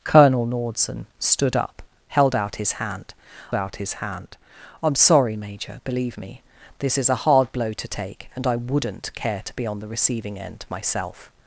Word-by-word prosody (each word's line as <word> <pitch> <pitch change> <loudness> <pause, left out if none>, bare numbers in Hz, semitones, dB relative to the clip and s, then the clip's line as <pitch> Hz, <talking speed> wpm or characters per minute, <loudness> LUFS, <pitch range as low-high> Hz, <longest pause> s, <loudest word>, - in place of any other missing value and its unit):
Colonel 135 -6 +8
Nordsen 120 - -2
stood - - +3
up, - - -2 0.3
held 135 -2 +4
out 105 -3 -2
his 105 -2 +1
hand - - -7 0.4
out 95 -1 -3
his 100 - -4
hand. - - -9 0.5
"I'm 155 -3 +1
sorry, 130 -8 +7
major, 105 -1 -10
believe 125 -4 -4
me. 95 -2 -13 0.4
This 135 -1 +1
is 135 -1 +4
a 130 - +3
hard 130 -3 +4
blow 115 -3 -3
to - - -7
take 100 0 -9
and 130 +1 -5
I 120 -1 +2
wouldn't 130 +5 -3
care - - -4
to - - -8
be 125 - -4
on 105 -2 -5
the 105 - -10
receiving 110 -2 -1
end, 95 -2 -11
myself. - - -4
120 Hz, 180 wpm, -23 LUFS, 105-130 Hz, 0.5 s, Colonel